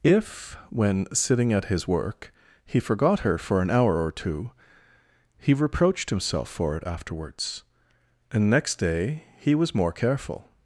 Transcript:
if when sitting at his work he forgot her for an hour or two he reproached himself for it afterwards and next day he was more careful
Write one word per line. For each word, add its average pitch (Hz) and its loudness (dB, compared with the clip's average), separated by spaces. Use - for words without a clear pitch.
if - 2
when 101 2
sitting 120 2
at 98 2
his 90 -2
work - -2
he - 0
forgot 156 2
her 85 0
for 95 0
an 90 0
hour 101 4
or 80 -2
two 90 -6
he - 2
reproached 151 0
himself 80 -4
for 80 -2
it 78 -10
afterwards - -10
and 104 4
next 131 2
day 95 -2
he 147 2
was 160 -2
more 87 2
careful - -4